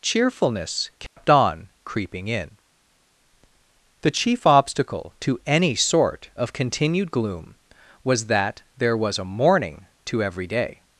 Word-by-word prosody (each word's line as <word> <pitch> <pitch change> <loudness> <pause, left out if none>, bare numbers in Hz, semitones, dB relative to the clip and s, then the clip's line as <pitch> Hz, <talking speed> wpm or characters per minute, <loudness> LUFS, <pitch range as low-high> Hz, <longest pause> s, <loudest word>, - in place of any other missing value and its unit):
cheerfulness 230 - 0
kept - - -10
on - - +5 0.2
creeping 95 +2 -7
in. 110 -10 -4 1.5
The - - +3
chief 245 0 0
obstacle 140 -1 +3
to 130 -3 -2
any 155 -1 +3
sort 90 - +2
of 120 -1 -4
continued 155 - -1
gloom 100 - -5 0.5
was 130 -4 +1
that 105 -1 0
there 120 -3 +1
was 110 -2 -1
a 95 - -7
morning 110 - +1 0.2
to 115 -2 -2
every 95 -2 -5
day. - - -4
120 Hz, 125 wpm, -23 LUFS, 100-150 Hz, 1.5 s, on